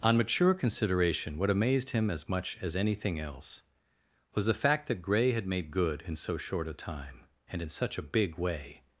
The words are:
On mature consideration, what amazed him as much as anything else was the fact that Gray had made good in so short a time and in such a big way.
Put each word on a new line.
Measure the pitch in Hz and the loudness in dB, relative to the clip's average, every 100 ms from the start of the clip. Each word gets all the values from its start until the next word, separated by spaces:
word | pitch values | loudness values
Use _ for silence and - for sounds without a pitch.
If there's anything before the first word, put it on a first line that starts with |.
On | 113 117 | 6 4
mature | 113 - 180 | 2 4 4
consideration, | 185 120 - 101 92 87 78 - 76 | 4 0 2 2 4 4 2 -4 0
what | 98 | 2
amazed | 98 117 135 131 | 4 2 2 0
him | 117 107 | 0 0
as | 82 - | -2 -2
much | 92 90 - | -2 -2 -6
as | 92 | -4
anything | 87 107 104 104 80 | 0 0 0 -2 -4
else | 76 67 - - _ _ _ _ _ _ _ | -6 -8 -12 -12 _ _ _ _ _ _ _
was | - 101 | -2 0
the | |
fact | 110 143 151 - | 2 2 2 0
that | 101 | -4
Gray | 87 104 127 | 2 2 4
had | 117 | 2
made | 95 92 78 | 0 -2 -2
good | 92 85 76 - | 0 0 0 -6
in | |
so | 78 - 82 | -6 -4 -4
short | - 92 80 | -4 -4 -4
a | |
time | 76 - 73 69 69 - _ _ | -6 -8 -8 -10 -14 -20 _ _
and | 90 | -6
in | 80 | -4
such | - 120 - | -2 -2 -4
a | 76 | 0
big | 110 95 | 0 0
way. | 82 87 78 - - _ _ | 0 -2 -2 -8 -18 _ _